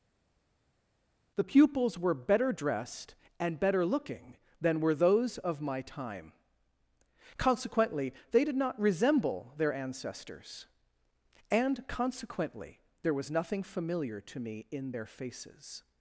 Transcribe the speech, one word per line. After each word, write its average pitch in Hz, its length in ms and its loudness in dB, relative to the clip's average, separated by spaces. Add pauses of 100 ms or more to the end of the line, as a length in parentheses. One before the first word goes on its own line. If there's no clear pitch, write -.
(1400)
The 202 80 0
pupils 269 540 6
were 175 160 2
better 214 380 2
dressed 131 640 -4 (240)
and 170 200 -4
better 190 240 4
looking 170 520 -4 (240)
than 160 200 2
were 156 140 4
those 202 440 4
of 156 220 -4
my 135 220 -4
time; 101 500 -10 (1040)
consequently 214 760 0 (160)
they 254 140 6
did 285 100 -2
not 262 240 -2
resemble 175 760 2
their 151 160 0
ancestors; 127 960 -10 (840)
and 247 380 0
consequently 165 880 -6 (240)
there 160 120 0
was 139 180 -4
nothing 170 320 -2
familiar 165 560 -4
to - 180 -14
me 110 320 -8
in 135 220 -6
their 117 160 -8
faces. - 800 -14 (160)